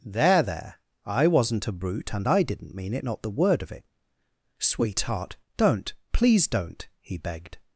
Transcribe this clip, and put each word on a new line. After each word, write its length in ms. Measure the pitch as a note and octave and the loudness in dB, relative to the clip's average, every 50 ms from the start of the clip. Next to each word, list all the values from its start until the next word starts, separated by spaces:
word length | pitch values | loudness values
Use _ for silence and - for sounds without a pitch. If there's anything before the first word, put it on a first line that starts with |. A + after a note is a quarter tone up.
| _ | _
"There, 380 | A2 F#2+ A2 C3+ F3 F#3+ F3 | -6 -2 2 4 4 6 4
there, 380 | C3 G2 E2+ D#2+ - - - _ _ _ _ _ _ | 4 0 -4 -8 -8 -14 -18 _ _ _ _ _ _
I 220 | - G2+ A#2 D3 | -4 0 2 2
wasn't 400 | F3 F3 C#3 A#2 - A#2+ G#2 - | 4 4 4 4 4 -2 -2 -2
a 40 | A2+ | -4
brute, 420 | F#2+ F2 F#2+ F2+ F#2+ A2+ - - - | -6 -4 -4 -4 -4 -6 -6 -4 -4
and 140 | G2+ G2 | -2 0
I 160 | A#2+ D#3+ G3+ F3 | 2 2 2 2
didn't 320 | - G#2 G2+ - - - | 0 -4 -8 -10 -12 -10
mean 180 | F#2+ F#2 G2 A2 | -8 -6 -6 -6
it 120 | - | -4
not 200 | - B2+ G#2+ - | -4 -6 -6 -6
the 80 | - A2 | -6 -6
word 320 | G2+ A#2+ F3 G3+ F3 - | -2 0 2 2 2 0
of 80 | - - | -2 -10
it. 140 | - - _ _ _ _ _ _ _ _ _ _ _ _ _ _ _ _ | -12 -16 _ _ _ _ _ _ _ _ _ _ _ _ _ _ _ _
Sweetheart, 800 | - - - - A#2 G#2+ F#2+ - - - A2+ F#2 F2+ - - _ _ _ _ | -4 -4 -2 -2 -2 -2 -2 -4 -2 -2 -4 -4 -6 -8 -12 _ _ _ _
don't, 360 | - A3+ F#3 A#2 F#2+ - - - _ _ _ | 2 4 4 4 2 -2 -10 -14 _ _ _
please 340 | - - A#3 B3 A3+ G3+ - | 2 4 6 6 6 4 4
don't," 400 | - - G2+ F2 E2+ E2+ - - - _ _ | 2 0 -2 -2 -4 -10 -14 -16 -16 _ _
he 180 | _ - F#2+ E2 | _ -8 -8 -6
begged. 400 | - F2+ E2 E2 E2 - - - _ _ _ | -6 -6 -8 -8 -12 -16 -18 -18 _ _ _